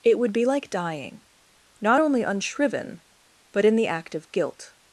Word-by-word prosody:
It 455 Hz, -2 st, +6 dB
would 240 Hz, -4 st, 0 dB
be 235 Hz, +1 st, +2 dB
like 275 Hz, +2 st, 0 dB
dying, 165 Hz, -7 st, -6 dB, 0.6 s
not 235 Hz, +7 st, +5 dB
only 290 Hz, -6 st, +3 dB
unshriven, 210 Hz, +9 st, -2 dB, 0.5 s
but 200 Hz, 0 st, +1 dB
in 215 Hz, +1 st, +6 dB
the 225 Hz, 0 st, +3 dB
act 165 Hz, -3 st, -5 dB
of 160 Hz, -1 st, -10 dB
guilt. -, -, -4 dB
225 Hz, 170 wpm, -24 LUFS, 195-270 Hz, 0.6 s, It